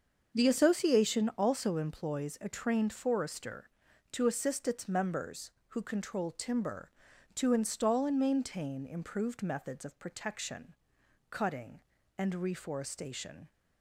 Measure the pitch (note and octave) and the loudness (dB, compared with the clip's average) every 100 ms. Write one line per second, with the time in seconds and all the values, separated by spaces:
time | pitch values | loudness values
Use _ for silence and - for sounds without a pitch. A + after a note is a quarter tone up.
0 | _ _ _ A3 B3 B3+ D4+ F4 E4+ A#3 | _ _ _ 4 4 8 6 6 6 6
1 | G#3+ A3+ G#3+ - G#3 C4+ G#3+ D#3+ D#3 - | 6 2 0 2 2 2 0 0 -2 -4
2 | D#3 D3 D3 - G#3 - A#3 A3+ A3 - | -4 -2 -4 -6 -10 -4 0 2 0 -2
3 | B3 A3+ D3+ - - - - _ _ _ | 0 0 0 -6 -10 -12 -16 _ _ _
4 | _ - A#3+ - C#4 C#4 - A#3+ - F#3 | _ 2 2 2 -2 0 -4 -4 0 0
5 | F#3+ D#3+ - - - _ _ A#3 G#3 G#3 | 2 -2 -4 -10 -14 _ _ -6 -4 -6
6 | - G3+ E3+ - - A#3+ F3+ F#2+ - _ | -4 -4 -4 -6 -2 -2 -2 -6 -12 _
7 | - - _ - C4 A#3 A3 - A3 A#3+ | -20 -20 _ -2 4 4 2 0 2 4
8 | C#4+ C4+ C4+ C4+ B3+ F#3+ C#3 C3+ C3+ E3+ | 2 2 4 2 0 -4 -4 -4 -6 -8
9 | E3 G3 A#3 A#3+ F3+ D3 - C3 C#3+ _ | -6 -2 -2 -2 -4 -4 -6 -8 -10 _
10 | F3 - G#3+ - - - E2 - _ _ | -12 -6 -8 -6 -8 -10 -14 -20 _ _
11 | _ _ _ - G3 C3+ A2+ D#3 _ _ | _ _ _ -2 -2 -2 -12 -18 _ _
12 | _ - F#3+ F3+ F#3 F3 - C#3 C#3 - | _ -2 -2 0 -2 -2 -4 -4 -4 -8
13 | D3 B2+ - D2+ D#3 _ _ _ | -8 -8 -10 -14 -20 _ _ _